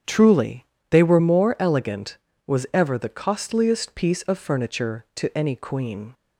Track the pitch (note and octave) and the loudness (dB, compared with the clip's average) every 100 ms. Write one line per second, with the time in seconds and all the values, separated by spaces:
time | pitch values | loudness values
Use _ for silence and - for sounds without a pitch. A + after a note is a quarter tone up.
0 | - - A3 F3 A2 B2 _ _ _ D#3+ | -4 4 6 6 0 -8 _ _ _ 4
1 | E3+ F3 E3+ F3 G#3 - F#3 C#3+ A2+ G2+ | 6 4 4 2 2 0 0 0 -2 -8
2 | G#2 - _ _ - C3+ C3 F#3 D#3 B2 | -10 -16 _ _ -4 -4 0 0 0 -2
3 | A2+ - - G#3 - A3+ A3+ A3+ - - | -6 -6 -6 -6 -4 0 0 0 -6 -4
4 | E3+ F3 - F#3+ - C#3 A#2 - A#2 A2 | -2 -2 -4 -6 -2 -4 -4 -4 -6 -6
5 | _ - D#3 D3+ D3+ B2 - C3+ B2 G2+ | _ -8 -4 -2 -4 -6 -8 -6 -6 -8
6 | A2 B2+ _ | -12 -18 _